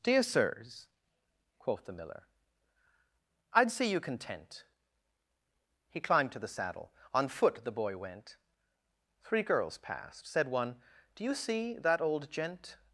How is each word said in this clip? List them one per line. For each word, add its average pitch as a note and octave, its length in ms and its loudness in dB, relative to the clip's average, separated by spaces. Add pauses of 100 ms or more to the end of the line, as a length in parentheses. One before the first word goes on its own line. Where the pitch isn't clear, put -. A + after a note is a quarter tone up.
"Dear B3+ 200 6
Sirs," - 640 0 (720)
quoth G2+ 260 -4
the G2 80 -10
Miller, E2+ 340 -12 (1300)
"I'd A#3 160 8
see A#3 220 0
you F3 100 2
content." A2+ 640 -8 (1300)
He E3 100 -8
climbed D3 320 4
to A#2 80 -10
the G#2 80 -6
saddle; - 460 -8 (200)
on C3+ 140 4
foot - 380 2
the A#2 140 -4
boy G2+ 180 -2
went... F#2+ 400 -12 (840)
Three A3 220 0
girls B2+ 340 0
passed. - 480 -12
Said D3 220 0
one: B2 340 -2 (340)
"Do G#3 100 -8
you C4+ 100 0
see A3+ 420 -4
that E3 220 2
old D3+ 300 0
Gent? E3 480 -8 (160)